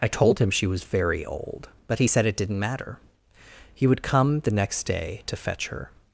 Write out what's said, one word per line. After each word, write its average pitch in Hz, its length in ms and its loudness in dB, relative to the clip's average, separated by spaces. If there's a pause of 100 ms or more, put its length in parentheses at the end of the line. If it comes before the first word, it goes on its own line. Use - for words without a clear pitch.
I 113 60 0
told - 320 4
him 107 100 4
she - 160 0
was 92 180 -2
very 85 420 0
old. - 440 -10 (180)
But 117 120 -2
he 127 80 4
said 113 200 2
it 107 120 0
didn't 98 220 -2
matter; 113 400 -6 (720)
he 135 140 2
would 127 160 4
come 139 360 2
the 110 120 0
next 101 320 0
day 90 420 -6
to - 100 -6
fetch - 320 -6
her. - 240 -10 (220)